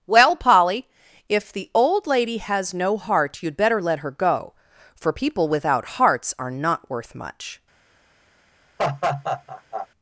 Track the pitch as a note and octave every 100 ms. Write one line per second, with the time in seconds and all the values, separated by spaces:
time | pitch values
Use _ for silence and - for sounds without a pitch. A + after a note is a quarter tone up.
0 | - A3 C4 E4+ B3+ G3 F3+ G#3 - _
1 | _ _ _ G#3 - G3+ - A3+ C4+ G4+
2 | E4+ C4 A#3 A3+ - G3+ F#3 F3+ F#3 G#3
3 | - F#3 D3 - E3 D3 G#3+ A3 E3+ D#3
4 | C#3 C3 F#3 C3 - _ _ _ - _
5 | E3 D#3 C#4+ - D#3 D3+ D3+ C3 - -
6 | B3 B2+ - - B2+ B2+ D#3 D#3+ _ A#2+
7 | - B2 D2+ - - - _ _ _ _
8 | _ _ _ _ _ _ _ _ E3+ C#3
9 | E3+ C#3 D#3 C3 - - _ A2 G2 _